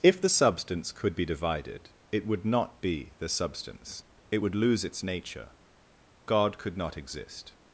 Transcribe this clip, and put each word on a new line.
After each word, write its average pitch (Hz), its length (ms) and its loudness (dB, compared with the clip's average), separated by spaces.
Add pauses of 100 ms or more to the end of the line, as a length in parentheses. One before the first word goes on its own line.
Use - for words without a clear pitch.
"If 185 180 8
the 190 100 2
Substance 95 640 2
could 92 240 -2
be 87 100 2
divided, 76 640 -4 (220)
it 104 140 -2
would 107 200 -2
not 117 360 0
be 82 360 -2
the 80 100 -6
Substance, - 760 -6 (260)
it 107 100 0
would 101 160 0
lose 110 320 4
its - 180 -8
nature: 87 480 -8 (720)
God 104 320 4
could 90 200 -6
not 85 200 -4
exist. - 580 -14 (180)